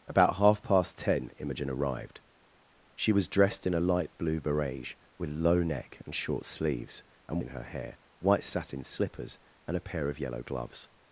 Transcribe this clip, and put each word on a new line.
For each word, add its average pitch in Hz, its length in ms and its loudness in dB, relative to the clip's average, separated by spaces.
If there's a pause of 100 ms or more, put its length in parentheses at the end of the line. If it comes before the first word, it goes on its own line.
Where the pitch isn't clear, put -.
About 90 300 6
half 104 240 6
past 92 360 2
ten 71 400 -2
Imogen 69 320 -4
arrived. 65 520 -4 (760)
She - 160 0
was 98 160 4
dressed - 380 4
in 90 80 2
a 82 60 2
light 90 380 0
blue 80 220 0
barège, 69 560 -2 (220)
with 82 120 -4
low 82 340 4
neck 78 420 -4
and 76 80 -8
short - 320 -2
sleeves, 67 580 -2 (240)
and 85 140 -2
in 64 80 -8
her 65 140 -8
hair, 60 360 -10 (220)
white 92 220 4
satin 69 420 -4
slippers, - 540 -4 (280)
and 87 100 -2
a 87 40 -2
pair 73 280 -4
of 71 100 -6
yellow 60 240 -6
gloves. 60 460 -8 (240)